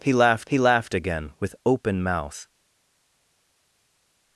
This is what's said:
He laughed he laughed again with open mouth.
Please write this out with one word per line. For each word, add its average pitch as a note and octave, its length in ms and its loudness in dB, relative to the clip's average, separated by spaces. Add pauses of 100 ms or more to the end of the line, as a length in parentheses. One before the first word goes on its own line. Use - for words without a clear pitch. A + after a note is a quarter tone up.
He C#3 100 2
laughed A#2+ 360 2
he C#3 100 0
laughed B2 360 2
again E2 460 -4
with - 160 -6 (100)
open A2+ 380 0
mouth. E2+ 440 -6 (1900)